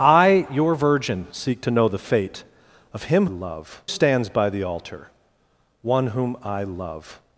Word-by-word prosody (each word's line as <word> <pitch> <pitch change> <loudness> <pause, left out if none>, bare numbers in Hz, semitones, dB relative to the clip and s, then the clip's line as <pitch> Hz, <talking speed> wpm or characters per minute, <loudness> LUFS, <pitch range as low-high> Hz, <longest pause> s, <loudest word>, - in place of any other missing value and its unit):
"I, 175 +6 +7
your 155 +5 +2
virgin, 145 - 0
seek 130 -4 -5
to 125 - -2
know 115 -1 +4
the 100 -2 -4
fate 95 -2 -2 0.5
of - - -11
him 185 +5 +3
love 85 - -9
stands 145 - +2
by 100 +1 +1
the 100 -1 -5
altar, 85 -3 -9 0.7
one 130 +2 +1
whom 125 +1 -3
I 100 -1 -5
love." 90 -5 -11
120 Hz, 155 wpm, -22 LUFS, 95-145 Hz, 0.7 s, I